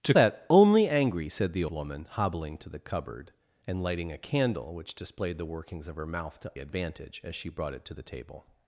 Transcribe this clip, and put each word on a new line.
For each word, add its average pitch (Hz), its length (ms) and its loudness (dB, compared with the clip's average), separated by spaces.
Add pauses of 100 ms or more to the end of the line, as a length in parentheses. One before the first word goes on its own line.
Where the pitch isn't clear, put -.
To 139 100 6
that 117 380 6
only 208 380 10
angry!" 113 400 2
said 92 240 0
the 87 180 0
woman, 73 400 -6
hobbling 82 480 -2
to - 120 -16
the 73 100 -12
cupboard, 69 520 -8 (340)
and 92 160 -2
lighting 87 300 -2
a 73 60 -10
candle, 101 560 0
which 82 220 -10
displayed 87 420 -6
the 85 80 -4
workings 80 420 -10
of 80 80 -10
her 78 100 -6
mouth 82 360 -8
to - 160 -10
advantage, 80 680 -6
as 82 120 -10
she - 120 -10
brought 80 280 -6
it 64 100 -16
to - 80 -12
the 71 120 -12
table. 64 420 -14 (220)